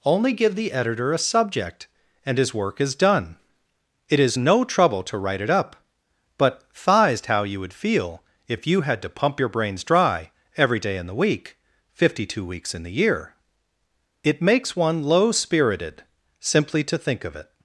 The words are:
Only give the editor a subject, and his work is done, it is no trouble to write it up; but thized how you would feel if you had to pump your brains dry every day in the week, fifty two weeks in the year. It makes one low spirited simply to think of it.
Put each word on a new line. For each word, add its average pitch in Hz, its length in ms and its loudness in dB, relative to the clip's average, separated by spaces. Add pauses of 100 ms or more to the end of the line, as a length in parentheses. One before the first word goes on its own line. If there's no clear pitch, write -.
Only 214 300 2
give 214 220 0
the 214 160 -4
editor 123 420 -2
a 160 60 -2
subject, 196 680 -2 (380)
and 131 120 0
his 131 160 0
work 101 280 -4
is 139 140 -2
done, 147 420 0 (720)
it 147 100 4
is 127 180 2
no 170 280 4
trouble 113 400 2
to - 140 -8
write 98 240 -4
it 110 80 -4
up; 180 260 0 (640)
but 131 340 2
thized 185 540 2
how 104 180 0
you 98 160 -6
would 92 140 -10
feel 110 500 -2 (240)
if 117 180 -6
you 180 140 2
had 139 220 -2
to - 80 -10
pump 139 320 -2
your 127 80 0
brains 104 340 -4
dry 135 480 0 (260)
every 120 220 2
day 101 200 -2
in 87 100 -8
the 95 80 -10
week, 170 420 -2 (320)
fifty 170 360 2
two 98 200 -8
weeks 87 300 -10
in 85 80 -10
the 87 80 -12
year. 120 420 -2 (880)
It 151 180 0
makes 226 380 2
one 165 260 0
low 180 300 2
spirited 101 720 -2 (360)
simply 151 440 0
to 160 140 -4
think - 260 -4
of 82 100 -10
it. 76 160 -16 (160)